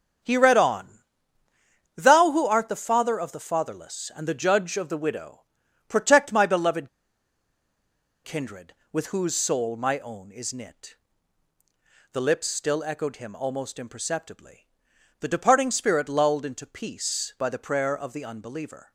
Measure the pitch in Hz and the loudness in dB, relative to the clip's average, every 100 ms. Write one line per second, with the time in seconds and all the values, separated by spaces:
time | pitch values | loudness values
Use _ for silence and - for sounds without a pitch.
0 | _ _ - 254 262 233 151 101 95 - | _ _ -2 6 8 8 4 2 -10 -20
1 | _ _ _ _ _ _ _ _ _ - | _ _ _ _ _ _ _ _ _ 4
2 | 226 311 349 294 254 220 226 196 - 233 | 8 8 8 4 2 2 0 -8 0 2
3 | 233 220 170 147 - 165 151 95 80 - | 2 -2 -6 -10 -4 -2 -2 -8 -14 -14
4 | - - 156 139 175 208 175 202 160 156 | -14 -8 -6 -2 2 2 0 -8 -6 -4
5 | 151 113 76 - _ _ _ _ _ 214 | -4 -4 -14 -20 _ _ _ _ _ -2
6 | - 285 285 214 196 180 170 165 143 _ | 6 4 6 2 4 2 2 -2 -10 _
7 | _ _ _ _ _ _ _ _ _ _ | _ _ _ _ _ _ _ _ _ _
8 | _ _ - 156 123 98 87 _ _ 156 | _ _ -10 -8 -8 -12 -20 _ _ -6
9 | 151 196 175 - - 139 117 113 127 139 | -4 -4 -2 -2 -2 -2 -2 -2 -4 -4
10 | 120 107 95 101 113 127 95 _ - _ | -8 -14 -16 -12 -10 -10 -16 _ -20 _
11 | _ _ _ _ _ _ _ _ _ _ | _ _ _ _ _ _ _ _ _ _
12 | _ 131 127 165 - - 151 151 156 147 | _ -4 0 0 -2 -6 -4 -4 -4 -6
13 | 147 123 117 101 135 135 131 - 120 113 | -6 -8 -14 -8 -6 -6 -10 -12 -14 -10
14 | - 160 - 98 71 - _ _ _ _ | -6 -6 -8 -20 -20 -20 _ _ _ _
15 | _ _ 151 170 - 262 262 - 226 156 | _ _ -4 0 4 4 4 -2 0 0
16 | 143 143 147 147 135 123 - - 214 95 | 0 2 2 0 -6 -12 -16 -12 -12 -8
17 | - - - _ 127 123 - 139 135 139 | -6 -6 -8 _ -6 -6 -4 -2 -2 -4
18 | 143 143 123 113 113 147 151 65 - | -8 -10 -12 -12 -12 -12 -12 -16 -20